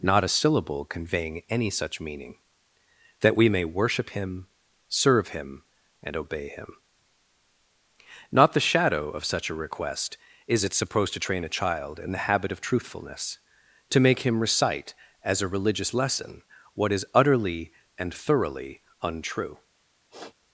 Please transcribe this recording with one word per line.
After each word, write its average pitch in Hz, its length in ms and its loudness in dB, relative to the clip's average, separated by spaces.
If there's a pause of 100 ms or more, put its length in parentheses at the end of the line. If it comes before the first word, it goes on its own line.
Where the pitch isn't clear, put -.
not 95 220 6
a 90 40 0
syllable 85 580 0
conveying 82 640 -6
any 113 200 0
such - 320 -4
meaning: 71 380 -12 (800)
"that 110 160 6
we 113 140 8
may 92 140 2
worship 87 480 -2
him, 92 360 -6 (420)
serve 123 400 4
him, 69 340 -12 (380)
and 73 140 -10
obey 76 320 -6
him"? - 300 -14 (1500)
not 139 220 6
the 151 60 2
shadow 98 520 2
of 76 140 -8
such - 260 -2
a 80 40 -6
request. 76 600 -6 (300)
Is 113 160 2
it 95 100 0
supposed 101 400 0
to 95 60 -8
train 90 260 -4
a 80 100 -8
child 78 460 -4
in 85 120 -6
the - 180 -4
habit 98 220 2
of 90 100 -8
truthfulness - 800 -4 (500)
to 135 100 6
make 127 200 6
him 117 200 0
recite 107 540 0 (280)
as 98 200 0
a 95 60 -2
religious 98 460 -2
lesson - 500 -4 (300)
what 104 200 0
is 95 200 -2
utterly 110 600 4 (240)
and 90 160 -4
thoroughly 69 680 -2 (200)
untrue? 82 580 -6 (960)